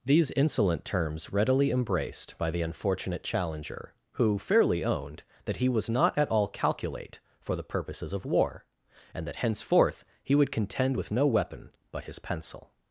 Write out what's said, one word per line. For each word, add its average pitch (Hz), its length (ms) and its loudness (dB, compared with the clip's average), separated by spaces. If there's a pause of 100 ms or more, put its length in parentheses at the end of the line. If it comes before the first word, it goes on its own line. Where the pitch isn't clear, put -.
These 147 280 4
insolent 98 520 2
terms 78 480 -2
readily 131 380 2
embraced 101 680 -2
by 82 120 0
the 85 140 0
unfortunate 92 600 -2
challenger, 82 720 -4 (200)
who 107 260 2
fairly 131 440 2
owned, 78 400 -2 (220)
that 104 120 -2
he 127 120 2
was 117 200 0
not 135 280 2
at 151 120 2
all 107 180 2
calculate 80 720 -4 (200)
for - 160 -2
the 82 80 -6
purposes 80 480 -4
of 95 140 -4
war, 127 400 0 (480)
and 80 140 -4
that - 100 -8
henceforth 113 680 2 (200)
he - 100 0
would 143 180 4
contend 127 460 0
with 123 160 -4
no 127 160 2
weapon 95 440 0 (200)
but 73 140 -8
his - 160 -10
pencil. - 520 -8 (200)